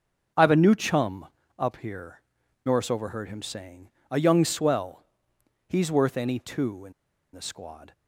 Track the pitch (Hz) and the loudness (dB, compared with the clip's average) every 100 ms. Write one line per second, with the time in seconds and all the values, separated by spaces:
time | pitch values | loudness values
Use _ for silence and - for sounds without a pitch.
0 | _ _ _ - 160 156 180 214 - 156 | _ _ _ 2 4 6 6 4 0 0
1 | 107 95 85 _ _ - 127 - 113 98 | -2 -6 -18 _ _ -6 -6 -6 -12 -12
2 | 85 - _ _ _ _ 131 123 - 117 | -14 -20 _ _ _ _ -2 -2 -2 -6
3 | 107 110 98 107 - 107 92 87 92 _ | -6 -10 -10 -12 -12 -14 -16 -20 -20 _
4 | _ 139 165 170 156 - 156 123 90 - | _ 0 4 4 4 2 0 0 -4 -16
5 | _ _ _ _ _ _ _ 180 165 147 | _ _ _ _ _ _ _ -2 0 2
6 | 135 131 120 127 - - 127 95 95 - | 0 -2 -4 -6 -8 -6 -6 -6 -18 -20
7 | _ _ _ 92 - - 85 78 73 _ | _ _ _ -16 -14 -14 -16 -18 -20 _